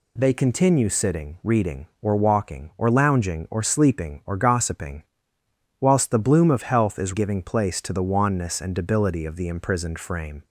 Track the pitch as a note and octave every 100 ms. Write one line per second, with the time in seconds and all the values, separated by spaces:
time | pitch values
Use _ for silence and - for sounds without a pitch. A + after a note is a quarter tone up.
0 | _ A2+ C3+ B2+ C3 - F#3 E3 G#2+ -
1 | G#2 E2 D2 E2 G2+ A2+ F2+ C#2 E2 _
2 | G#2 G#2 G#2 G#2 - C#2 D2+ - A#2 B2
3 | D3 C3+ F#2+ D#2+ E2 A2 - - D3+ A#2+
4 | E2 D2 - G2 B2 B2 - F2 D2 D2
5 | _ _ _ _ _ _ _ _ C3+ C3+
6 | - A#2 G#2+ D#3 E3+ B2+ - B2 G#2+ -
7 | F#2+ G2+ G2+ G2 - A#2 G2 - - F2+
8 | F#2 G2 G2+ F#2 E2+ - F2+ F#2 F2 A2
9 | G2+ E2 D#2 D#2 F2 E2+ - F#2 E2 D#2+
10 | - F2 D#2 D2 -